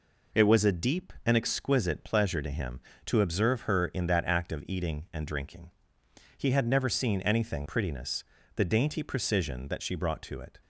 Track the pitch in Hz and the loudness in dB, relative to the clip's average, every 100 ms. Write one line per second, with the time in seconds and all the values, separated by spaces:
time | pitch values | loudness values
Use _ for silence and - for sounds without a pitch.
0 | _ _ _ 110 104 110 104 87 113 175 | _ _ _ 4 6 8 6 2 0 -2
1 | - - - 117 - - - 135 90 76 | -6 -4 2 2 0 -6 0 2 2 -4
2 | - 107 101 82 71 71 64 62 - - | 0 0 2 0 -2 -4 -4 -8 -16 -16
3 | - 113 95 85 113 127 - 95 87 92 | 0 2 2 2 0 0 0 0 0 -2
4 | 87 87 - 87 85 76 - 92 85 76 | 2 0 2 -2 -2 -8 -4 -4 -2 -4
5 | - 80 73 73 69 - - _ _ _ | -6 -6 -4 -4 -6 -12 -20 _ _ _
6 | _ - - _ 139 135 117 135 127 - | _ -20 -20 _ 0 2 2 2 2 0
7 | 123 98 101 113 113 73 73 117 92 69 | 0 0 2 0 0 -4 -2 -2 -2 -4
8 | - - - _ _ - 90 110 147 156 | -8 -10 -12 _ _ -2 2 2 0 -2
9 | 143 127 - 101 73 64 69 - - 85 | -6 -6 0 0 0 -6 -6 -6 -4 -2
10 | 85 78 - 65 62 - | -2 -4 -8 -10 -10 -18